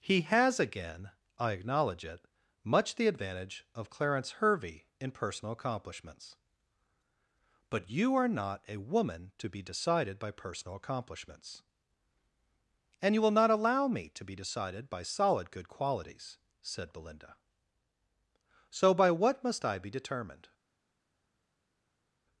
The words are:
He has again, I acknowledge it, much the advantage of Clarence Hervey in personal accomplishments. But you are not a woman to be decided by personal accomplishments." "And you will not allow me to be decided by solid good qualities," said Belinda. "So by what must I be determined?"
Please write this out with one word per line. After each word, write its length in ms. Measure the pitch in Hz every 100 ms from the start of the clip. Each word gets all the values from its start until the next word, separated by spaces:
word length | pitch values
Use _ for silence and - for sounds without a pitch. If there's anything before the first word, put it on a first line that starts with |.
He 180 | - 190
has 380 | 156 220 254 247
again, 520 | 127 101 85 82 98 _ _ -
I 140 | 117
acknowledge 520 | 98 104 143 131 87
it, 220 | 80 82 _ _ _ _
much 320 | 104 160 214
the 100 | -
advantage 640 | 226 - 95 92 95 - _
of 160 | - 107
Clarence 420 | - 147 139 123 -
Hervey 460 | 214 196 90 80 _ _
in 120 | 131
personal 400 | - 107 - 107
accomplishments. 840 | 117 131 107 - - 82 - - - _ _ _ _ _ _ _ _ _ _ _ _ _
But 220 | 110 90
you 260 | 135 247 269
are 120 | 247
not 360 | 160 98 98 -
a 100 | 104
woman 560 | 104 214 165 85 95 -
to 120 | 104
be 120 | 101
decided 560 | 92 87 - 170 113 95
by 140 | 107
personal 440 | - 95 85 90 98
accomplishments." 880 | - 131 120 80 - 78 - - _ _ _ _ _ _ _ _ _ _ _ _ _ _
"And 120 | 190
you 60 | 214
will 200 | 220 214
not 100 | 226
allow 380 | 214 220 262 277
me 200 | 156 78
to 140 | -
be 160 | 98 95
decided 480 | 95 120 95 95 131
by 140 | 92
solid 480 | 87 - 202 131 87
good 180 | 95 85
qualities," 680 | - 139 120 80 - - - _ _
said 320 | - - 85
Belinda. 420 | 85 80 78 - - _ _ _ _ _ _ _ _ _ _ _ _ _
"So 240 | - 190
by 180 | 185 185
what 320 | 165 226 277
must 220 | 247 - 123
I 120 | 98
be 100 | 101
determined?" 580 | 127 - 127 101 71 - _ _ _ _ _ _ _ _ _ _ _ _ _ _ _ _ _ _ _